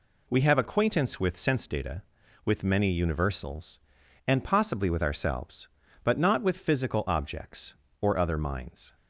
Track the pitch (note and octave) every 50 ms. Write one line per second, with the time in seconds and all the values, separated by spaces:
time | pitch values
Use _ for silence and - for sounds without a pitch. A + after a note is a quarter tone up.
0 | _ _ _ _ _ _ B2 C3 C3+ D3+ D3 C3+ A#2+ - - G#3 G#3+ A3 - F3
1 | C3+ - - - F#2+ F2+ - - - C3+ C3 - - - D2+ C#2+ C2 B1+ C2+ -
2 | - _ _ _ _ _ - - _ G#2+ G#2+ - - F#2+ F#2+ G2+ G#2 G2 F2+ E2+
3 | E2+ E2 D#2 D2+ F2+ G2+ G2 - - C#2 D2 D#2 - - - - _ _ _ _
4 | _ _ - _ _ - C3+ C3 - - G3 G3+ A3 - - G2+ G2+ F2+ E2+ E2
5 | E2 D2 C#2+ - - D#2+ C2 B1+ - - - - - _ _ _ _ _ - -
6 | _ A#2+ A#2+ - D#3+ F#3+ A3 B3+ A#3 F#3+ F3+ - - - D#3 B2+ B2+ - - A2
7 | - F#2 F2 D#2 D2 - - D2+ - - - - - - - _ _ _ _ _
8 | - G2+ F#2+ D#2+ F2+ E2 D#2+ D2+ D2+ C#2+ C#2 C2 B1+ B1 - - - - _ _
9 | _